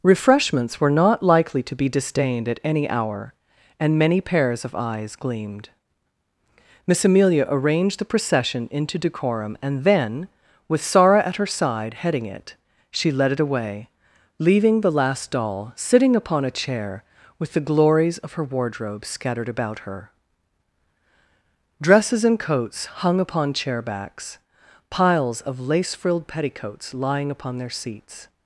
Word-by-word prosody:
Refreshments 185 - +4
were 145 - +4
not 180 +10 +4
likely 165 -6 +4
to 125 - -10
be 140 - 0
disdained 130 -3 -2
at 120 - -4
any 150 -1 -1
hour, 110 -4 -5 0.4
and 155 0 +2
many 165 +4 +4
pairs 135 -11 0
of 130 - -9
eyes 110 -2 -6
gleamed. 110 -7 -8 1.2
Miss 180 +2 +3
Amelia 190 -7 +5
arranged 155 +8 0
the 215 - -4
procession 130 - 0
into 150 +5 -4
decorum, 120 -11 -4
and 135 -1 -4
then, 165 - +2 0.4
with 160 -2 -1
Sara 190 +4 +6
at 180 -2 -4
her 205 - -1
side 115 - -3
heading 150 -4 -3
it, 95 -2 -14 0.3
she 165 - 0
led 135 -1 +1
it 140 - -3
away, 120 -7 -3 0.5
leaving 210 +6 +4
the 190 -4 +2
Last 135 -3 -1
Doll 110 -4 -5
sitting 250 0 +4
upon 160 -9 -1
a 130 - -2
chair 105 -7 -6 0.3
with 160 - -7
the - - +1
glories 155 +2 +3
of - - -14
her 165 - -4
wardrobe 120 -6 -6
scattered 120 -2 -5
about 115 -3 -5
her; 95 -2 -13 1.7
dresses 215 +7 +5
and 230 -1 +4
coats 130 - -3
hung 180 -1 -1
upon 160 -5 -1
chair 125 -3 -3
backs, 100 -3 -10 0.5
piles 160 -11 +2
of 135 -2 -8
lace 155 +8 -1
frilled 170 -3 -2
petticoats 135 -8 -8
lying 140 +2 -3
upon 130 -3 -8
their 125 -1 -8
seats. 120 -2 -11
145 Hz, 145 wpm, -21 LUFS, 120-175 Hz, 1.7 s, Sara